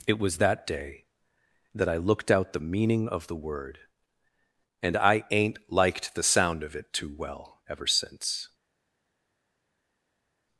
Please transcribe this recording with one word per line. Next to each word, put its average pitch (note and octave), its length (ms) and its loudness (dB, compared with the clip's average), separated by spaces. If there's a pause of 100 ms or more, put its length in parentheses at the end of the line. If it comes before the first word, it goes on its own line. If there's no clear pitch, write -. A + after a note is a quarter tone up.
It G#2+ 100 2
was G2 200 0
that G#2 280 2
day D2 400 -8 (680)
that F2+ 140 2
I E2+ 80 0
looked G2 340 0
out F#2+ 220 4
the D2+ 60 -4
meaning A2 480 0
of E2+ 200 -6
the E2+ 80 -8
word, D2 440 -8 (1000)
and F2+ 160 0
I G#2+ 320 4
ain't G#2 300 2 (100)
liked F#2 460 0
the E2+ 80 -4
sound E2+ 400 2
of D2 100 -12
it D2 200 -12
too D2 240 -6
well C#2+ 500 -12
ever - 180 -10
since." - 640 -4 (2000)